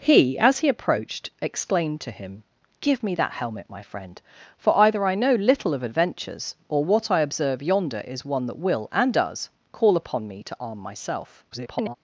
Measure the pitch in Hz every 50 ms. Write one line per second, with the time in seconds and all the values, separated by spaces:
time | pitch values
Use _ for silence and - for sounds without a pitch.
0 | - - 302 220 139 123 131 87 - 254 269 - - 294 247 - - - 135 110
1 | 113 - - - - - _ _ - 156 - - - - 202 175 165 151 151 151
2 | - - 107 - 101 95 98 107 - _ _ _ _ _ _ _ - 277 277 240
3 | - 202 180 170 147 - - - 127 117 110 107 - _ 143 101 101 - - 101
4 | 95 90 90 - _ _ - - - - _ _ - 220 - - 214 220 214 208
5 | 202 190 190 196 240 277 262 208 196 220 277 - - 180 147 127 127 113 117 156
6 | 170 185 - - - - - - - - - _ _ _ 151 147 147 170 202 220
7 | 220 - 196 165 151 147 - - 151 139 131 127 143 160 185 202 185 143 123 104
8 | - - 131 120 - 139 139 131 127 120 - 160 170 190 156 113 107 - - 175
9 | 240 269 220 156 104 78 90 - - - _ _ _ _ - - 233 214 185 165
10 | - - - 120 110 104 98 101 107 - 117 _ 127 117 110 104 95 98 104 -
11 | - - 151 104 - - - - _ _ - 123 123 - - - 240 208 240 _